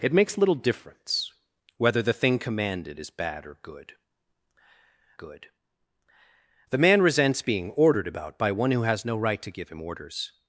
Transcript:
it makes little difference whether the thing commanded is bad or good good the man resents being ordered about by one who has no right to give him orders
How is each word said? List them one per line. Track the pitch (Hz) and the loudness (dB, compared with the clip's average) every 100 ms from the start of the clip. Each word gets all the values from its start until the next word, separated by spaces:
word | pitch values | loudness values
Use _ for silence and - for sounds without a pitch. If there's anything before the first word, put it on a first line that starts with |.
it | 139 | 2
makes | 170 202 - | 2 2 2
little | 196 | 0
difference | 147 123 - - - - - - _ _ _ _ _ | 2 0 -2 -8 -20 -8 -6 -6 _ _ _ _ _
whether | 117 117 | 2 2
the | 113 | 0
thing | - 131 123 | 0 0 0
commanded | - 107 104 92 76 73 | -2 -4 -4 -4 -8 -12
is | 76 | -14
bad | - 82 76 | -8 -8 -8
or | 73 71 | -14 -18
good | - 73 73 - _ _ _ _ _ _ _ _ _ _ _ - | -16 -18 -18 -20 _ _ _ _ _ _ _ _ _ _ _ -20
good | 80 73 - _ _ _ _ _ _ _ _ _ _ _ _ | -18 -18 -20 _ _ _ _ _ _ _ _ _ _ _ _
the | 127 | 2
man | 170 202 | 4 6
resents | 180 143 135 131 | 4 4 2 2
being | - 104 90 | -2 -2 -2
ordered | 143 156 113 87 | 4 4 4 -2
about | 82 78 _ | -8 -12 _
by | 104 | -2
one | 101 127 | 0 0
who | 127 | 0
has | 113 107 117 | 0 -2 -2
no | 110 | -2
right | 110 101 | -2 -4
to | - | -8
give | 92 85 | -12 -12
him | 80 | -12
orders | 80 85 73 - - _ | -10 -10 -12 -12 -14 _